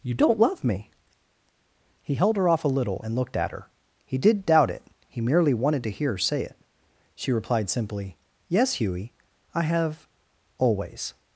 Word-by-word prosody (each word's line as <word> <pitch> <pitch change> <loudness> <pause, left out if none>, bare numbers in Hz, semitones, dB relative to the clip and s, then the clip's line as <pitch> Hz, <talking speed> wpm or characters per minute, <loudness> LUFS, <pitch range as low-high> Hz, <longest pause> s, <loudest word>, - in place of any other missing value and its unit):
"You 125 - -3
don't 220 - +4
love 335 - +3
me?" 105 -2 -2 1.1
He 140 - -3
held 200 +8 +2
her 185 -2 +3
off 165 -1 +3
a 145 - +2
little 125 -8 -1
and 110 +1 -5
looked 125 0 -3
at - - -1
her. - - -12 0.4
He 130 - -4
did 205 +3 +4
doubt 160 -4 +6
it - - -10 0.3
he 115 - -3
merely 145 +2 +4
wanted 135 +3 0
to 110 - -3
hear 140 +5 -2
her 95 - -4
say 90 - +1
it. - - -11 0.6
She 130 - -2
replied 110 -3 0
simply: 100 -7 -3 0.3
"Yes, 245 +9 +3
Hughie. 100 0 -4 0.4
I 170 - +1
have 160 -1 -1 0.5
always." - - -1
130 Hz, 180 wpm, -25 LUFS, 110-165 Hz, 1.1 s, doubt